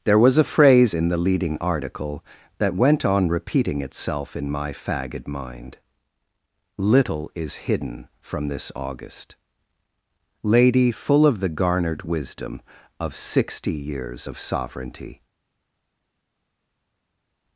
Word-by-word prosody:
There 105 0 +5
was 130 +5 +6
a - - +8
phrase 125 - +6
in 85 0 0
the 85 - 0
leading 85 -2 0
article 75 -3 -4 0.3
that 100 -4 0
went 140 +9 +4
on 95 -2 +2
repeating 85 -3 -1
itself 70 +1 -5
in 70 0 -5
my 75 0 -4
fagged 65 -2 -6
mind 65 -3 -10 1.0
'Little 100 - +2
is 80 -4 -5
hidden - - -3
from 75 - -6
this 70 -1 -5
august 65 -1 -10 1.1
Lady 125 +3 +5
full 145 +6 +3
of 125 -10 +3
the 95 -2 -1
garnered 90 0 -1
wisdom 80 -5 -6 0.4
of - - -5
sixty - - -1
years 70 -5 -7
of - - -9
Sovereignty. 65 -1 -6
85 Hz, 115 wpm, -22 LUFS, 70-105 Hz, 1.1 s, a